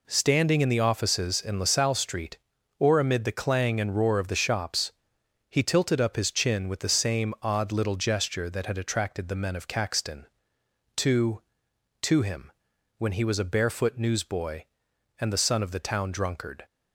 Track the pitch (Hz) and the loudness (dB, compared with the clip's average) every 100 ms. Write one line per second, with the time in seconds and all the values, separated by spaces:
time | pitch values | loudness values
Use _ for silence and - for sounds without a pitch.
0 | _ - - 143 160 151 135 117 113 113 | _ 0 4 4 4 4 4 4 2 2
1 | 104 - 90 - 107 98 95 - 139 131 | 0 0 -2 -4 -4 -2 0 2 2 0
2 | - 90 80 - _ _ _ _ 143 160 | -4 -6 -8 -14 _ _ _ _ 4 4
3 | 135 123 110 - - 131 123 113 104 101 | 4 2 0 -2 0 2 2 2 0 2
4 | 110 104 95 92 - 110 85 - - _ | 2 2 0 -2 0 -2 -2 -4 -6 _
5 | _ _ _ _ _ 143 - 170 180 147 | _ _ _ _ _ -2 2 0 2 0
6 | 117 - 101 - 127 104 95 95 107 - | 0 0 -2 0 0 0 -2 -4 -2 0
7 | 117 113 110 - 110 104 104 107 104 98 | 2 0 -2 -2 -2 0 0 0 0 0
8 | 113 107 - - 87 95 92 95 - 117 | 0 0 -2 -4 -4 -4 -4 -6 -2 -4
9 | 101 - 87 95 98 90 - 113 104 - | -4 -6 -6 -4 -4 -4 -6 -4 -2 -4
10 | - 73 - _ _ _ _ _ _ - | -6 -12 -16 _ _ _ _ _ _ -2
11 | 143 123 117 110 _ _ _ _ _ _ | 2 2 2 -2 _ _ _ _ _ _
12 | - 160 101 76 - _ _ _ _ _ | 2 2 2 -6 -12 _ _ _ _ _
13 | 110 95 113 104 92 107 113 - 117 120 | -2 0 0 0 0 2 0 2 -2 0
14 | 113 113 - 92 82 78 - _ _ _ | 0 0 -2 -4 -4 -8 -14 _ _ _
15 | _ _ 113 98 - 117 98 92 - 104 | _ _ -2 0 0 0 0 -4 -4 -2
16 | 98 92 92 87 76 69 - _ _ | -2 -2 -4 -4 -12 -14 -20 _ _